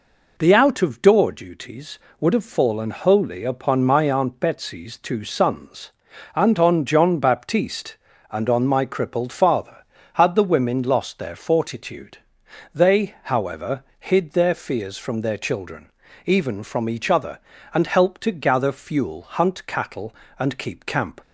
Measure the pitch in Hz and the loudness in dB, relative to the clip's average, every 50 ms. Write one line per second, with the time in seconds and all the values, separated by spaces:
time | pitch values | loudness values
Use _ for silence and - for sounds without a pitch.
0 | _ _ _ _ _ _ _ _ 156 165 196 220 269 285 - - 185 151 117 - | _ _ _ _ _ _ _ _ 4 6 8 8 6 4 2 0 -2 -2 -2 6
1 | - 190 220 214 160 98 87 - 95 90 90 - - - 107 123 151 - - - | 6 6 6 8 2 0 -2 -8 -16 -16 -16 -16 -16 -14 -14 -14 -14 -16 -18 -20
2 | _ _ _ _ 147 170 202 240 - - - - 139 117 107 110 110 110 107 - | _ _ _ _ 0 0 0 0 -4 -4 -2 0 0 2 0 -2 -6 -6 -8 -2
3 | - 180 196 208 175 107 87 92 104 127 127 - - - 131 131 127 127 135 151 | 2 4 4 4 2 -2 -6 -6 -6 -6 -6 -4 -2 0 2 2 4 4 4 2
4 | 156 143 131 135 135 127 127 _ - 170 151 - - - - 85 85 113 - _ | 2 2 0 0 -2 -4 -4 _ -4 -4 -4 -4 -12 -14 -12 -12 -14 -14 -16 _
5 | - - 131 107 104 - - - 190 156 92 71 71 - - - - - _ _ | -8 -6 -6 -6 -6 -8 0 0 0 0 0 -4 -14 -20 -20 -20 -20 -20 _ _
6 | _ _ - - - - - 156 180 226 214 165 170 175 175 165 139 117 151 151 | _ _ -20 -20 -20 -8 -2 0 2 2 4 4 4 4 4 2 0 2 4 4
7 | 165 185 175 151 123 131 123 - - - - 220 143 - - - - - - _ | 4 4 2 2 2 0 0 0 -2 -4 -2 -2 -2 -4 -8 -12 -14 -16 -20 _
8 | _ _ _ _ _ _ - 110 110 120 120 120 123 135 139 131 135 131 - - | _ _ _ _ _ _ -6 -4 0 0 2 2 2 2 2 0 0 -2 -4 -6
9 | 120 - - 120 123 123 - - 190 175 151 110 - - - - _ _ _ _ | -6 -4 -4 -6 -6 -6 0 2 2 4 4 2 -2 -8 -20 -20 _ _ _ _
10 | - _ _ - 170 180 175 208 208 175 175 139 127 120 123 131 123 127 135 117 | -20 _ _ 2 2 4 4 0 2 2 2 0 2 0 -2 -2 0 0 0 0
11 | - - - - 101 87 87 - - - 160 165 160 - - 107 - - - 69 | -2 -6 -12 -12 -12 -12 -12 -12 -2 0 0 0 0 -4 -10 -14 -12 -14 -14 -14
12 | 67 - - - _ _ _ _ _ _ - - - - _ 143 175 185 196 214 | -16 -18 -20 -20 _ _ _ _ _ _ -20 -20 -20 -16 _ 2 4 4 4 2
13 | 208 - - - _ - 131 117 98 87 85 78 80 101 139 135 _ _ _ _ | 0 -4 -8 -16 _ -2 -2 -2 -2 -4 -8 -8 -6 -6 -6 -6 _ _ _ _
14 | - - 185 190 180 147 - 175 175 180 170 - - - 139 117 98 95 98 - | -2 0 0 0 0 0 0 2 2 2 0 -4 -6 -6 -4 -4 -4 -6 -10 -10
15 | - - 120 110 107 113 107 98 - - 135 104 92 82 82 78 78 _ _ _ | -8 -6 -6 -4 -2 -4 -4 -4 -4 -6 -6 -6 -6 -12 -16 -18 -18 _ _ _
16 | _ - - - _ - 185 196 156 131 104 98 110 - - 123 113 113 117 113 | _ -20 -20 -10 _ 0 0 0 0 -2 -6 -6 -10 -6 -4 -4 -2 -2 -4 -4
17 | - - 180 156 117 78 73 - _ _ - - - - - 160 170 - - 190 | 0 0 0 0 0 -4 -14 -14 _ _ -20 -20 -20 -4 -2 -2 -2 2 4 2
18 | 185 196 - - - 226 196 147 131 147 127 131 131 139 131 - - - 156 143 | 2 2 0 -4 -6 -6 -6 0 0 2 2 2 0 -2 -4 -6 -10 -4 -2 -2
19 | 117 82 80 85 90 - - - 170 190 185 - - - - 139 113 - - 98 | -2 -2 -6 -12 -14 -10 -2 0 0 0 0 -4 -12 -6 -6 -6 -6 -6 -10 -12
20 | 101 110 _ - - - - - 131 139 127 - - 107 87 - _ - - 147 | -12 -12 _ -18 -20 -20 -8 -4 -4 -4 -4 -4 -10 -10 -12 -10 _ -6 -4 -4
21 | 120 - - - - _ | -4 -4 -8 -16 -20 _